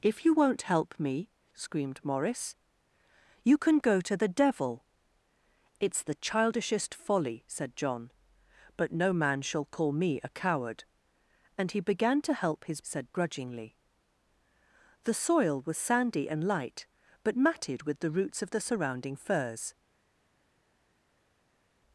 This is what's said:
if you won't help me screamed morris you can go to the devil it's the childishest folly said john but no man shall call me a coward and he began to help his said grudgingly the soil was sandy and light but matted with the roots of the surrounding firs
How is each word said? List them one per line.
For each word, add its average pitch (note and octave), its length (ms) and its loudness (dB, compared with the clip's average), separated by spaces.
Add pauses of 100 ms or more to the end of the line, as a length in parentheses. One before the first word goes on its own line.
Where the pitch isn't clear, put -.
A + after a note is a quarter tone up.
if - 240 0
you E4 80 8
won't C#4+ 300 4
help - 360 0
me C#3+ 300 -2 (220)
screamed C#3 500 -6
morris C#3+ 540 -2 (880)
you C#4 140 6
can D#4 200 6
go G#3 220 4
to F#3+ 160 -2
the F#3+ 160 0
devil D3+ 540 2 (920)
it's - 240 -2
the D3+ 120 -4
childishest A3 800 -2
folly C#3+ 520 -2
said - 300 -8
john B2 360 -4 (680)
but E3+ 140 -2
no F#3 200 2
man C#3+ 300 2
shall D3 220 -4
call D3+ 280 0
me D#3 300 0
a D3 80 -10
coward C3 540 -4 (760)
and F#3+ 140 -2
he G#3 80 -2
began A3+ 420 2
to D#4 120 -2
help D#3 300 -2
his D3+ 160 -6
said - 320 -8
grudgingly B2 640 -6 (1300)
the A3+ 100 0
soil F3 520 2
was D#3+ 120 -4
sandy A#3+ 500 0
and D#3 160 -2
light F3 440 -4 (360)
but A3 120 0
matted B3 480 0
with D3 160 -4
the E3 100 -2
roots F#3+ 320 -2
of G3 80 -6
the A3+ 100 -2
surrounding C3+ 560 -4
firs C3 600 -4 (2250)